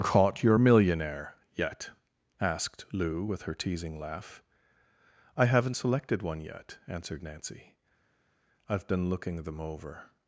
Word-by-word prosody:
"Caught 95 -1 +4
your 110 -2 +7
millionaire 90 - +5 0.2
yet?" - - -4 0.5
asked - - -2
Lou 85 0 -3
with 105 -3 -4
her 80 - -7
teasing 85 -4 -5
laugh. 75 0 -11 0.9
"I 125 - +6
haven't 125 0 +4
selected 125 -3 -1
one 80 -4 -5
yet," 80 - -14
answered - - -9
Nancy. 75 -1 -12 0.9
"I've 100 -1 -3
been 90 -1 0
looking 90 -2 -5
them 80 0 -9
over." 80 -1 -11
90 Hz, 130 wpm, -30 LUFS, 80-105 Hz, 0.9 s, your